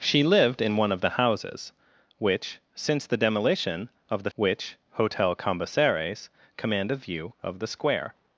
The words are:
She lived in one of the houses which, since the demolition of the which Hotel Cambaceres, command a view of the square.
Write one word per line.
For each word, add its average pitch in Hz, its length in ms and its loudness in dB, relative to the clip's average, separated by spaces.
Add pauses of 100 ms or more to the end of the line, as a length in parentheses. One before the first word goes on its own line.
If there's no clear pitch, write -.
She 147 200 4
lived 147 400 4
in 107 140 2
one 107 140 4
of 92 100 0
the 92 100 2
houses 110 600 -2 (440)
which, - 420 0 (140)
since - 320 -2
the 120 120 -2
demolition 110 720 0 (200)
of 101 140 -4
the 101 120 -2
which 95 420 -2 (140)
Hotel 101 440 0
Cambaceres, 92 960 -2 (280)
command 104 340 -2
a 139 40 -2
view 87 460 -8
of 92 180 -8
the 107 80 -4
square. 110 460 -4 (240)